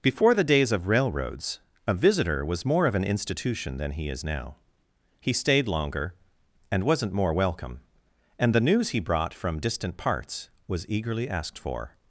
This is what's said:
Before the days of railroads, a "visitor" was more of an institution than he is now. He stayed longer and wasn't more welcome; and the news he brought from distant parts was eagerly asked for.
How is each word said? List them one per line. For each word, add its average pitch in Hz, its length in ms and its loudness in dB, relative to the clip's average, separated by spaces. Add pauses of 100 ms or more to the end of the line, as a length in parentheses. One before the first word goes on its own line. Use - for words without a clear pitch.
Before 220 300 6
the 208 100 4
days 139 280 4
of 90 160 0
railroads, 78 720 0 (280)
a 101 60 2
"visitor" 92 500 4
was 85 220 -4
more 156 220 2
of 101 80 0
an 95 80 2
institution 101 760 -4
than 71 140 -4
he 76 180 -4
is 65 140 -8
now. 76 320 -6 (640)
He - 120 -2
stayed 139 360 2
longer 78 480 -2 (560)
and 95 120 2
wasn't 127 300 0
more 95 200 0
welcome; 80 480 -2 (580)
and 117 160 4
the 117 40 8
news 185 300 2
he 123 100 -2
brought 82 320 -2
from 80 280 -4
distant 95 380 -6
parts - 520 -6 (180)
was 90 220 -4
eagerly 113 400 -4
asked 82 300 -6
for. 60 320 -8 (180)